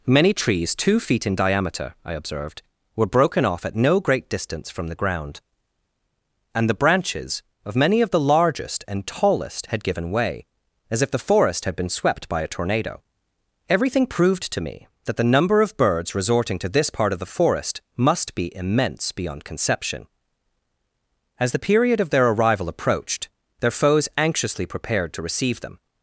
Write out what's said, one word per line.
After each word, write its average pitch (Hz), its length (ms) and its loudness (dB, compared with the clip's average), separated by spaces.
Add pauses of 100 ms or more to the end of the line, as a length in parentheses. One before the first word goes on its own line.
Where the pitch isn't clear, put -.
Many 156 260 6
trees 87 400 0
two 208 260 2
feet - 280 0
in 98 80 0
diameter, 95 580 -2 (100)
I 85 100 -8
observed, 76 500 -8 (320)
were 110 100 2
broken 131 400 2
off 90 200 -2
at - 100 -4
no 139 240 4
great 135 300 0
distance - 420 -6
from 87 160 -6
the 82 120 -8
ground; 82 420 -4 (1120)
and 113 120 0
the 110 140 0
branches 143 640 0 (220)
of 101 100 -10
many 175 260 4
of 220 80 0
the 175 100 2
largest 151 680 0
and 98 180 -4
tallest - 600 0
had 110 160 -4
given 85 260 -4
way, 92 380 -2 (420)
as 113 140 0
if 135 80 -2
the 131 100 -2
forest 160 440 2
had 90 100 -2
been 90 120 -4
swept - 400 -2
by 82 140 -2
a 80 60 -4
tornado. 101 560 -4 (680)
Everything 247 380 2
proved 185 440 0
to - 80 -6
me 67 280 -8 (180)
that - 120 -4
the 120 160 4
number 185 280 4
of 214 160 -2
birds 90 380 0
resorting 107 420 0
to 92 120 -6
this 139 200 0
part 104 240 0
of 87 60 -6
the 90 120 -10
forest 113 500 0 (140)
must 143 380 0
be 87 220 -4
immense 92 560 -2
beyond 76 320 -8
conception. - 640 -4 (1300)
As 123 140 0
the - 140 -4
period 226 340 2
of 175 100 -2
their 127 200 4
arrival 107 400 2
approached, - 580 -4 (320)
their 120 200 0
foes 147 280 4 (100)
anxiously 151 480 -2
prepared 90 460 -2
to - 100 -8
receive 117 380 -2
them. 55 200 -12 (240)